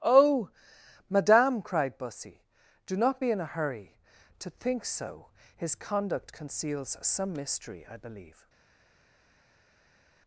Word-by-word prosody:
"Oh! 270 -4 +7 0.6
madame!" 220 +5 +6
cried 150 -9 -2
Bussy, 125 -5 -11 0.5
"do 190 - -3
not 260 +5 +2
be 250 -3 +1
in 200 - -2
a 165 - -5
hurry 135 - -6 0.4
to - - -9
think 250 +8 -4
so, - - -6 0.3
his 165 -3 -2
conduct 205 -3 -4
conceals 145 -4 -5
some 195 -1 0
mystery, 140 -4 -5
I 115 - -15
believe." 100 -8 -17
175 Hz, 115 wpm, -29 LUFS, 135-230 Hz, 0.6 s, Oh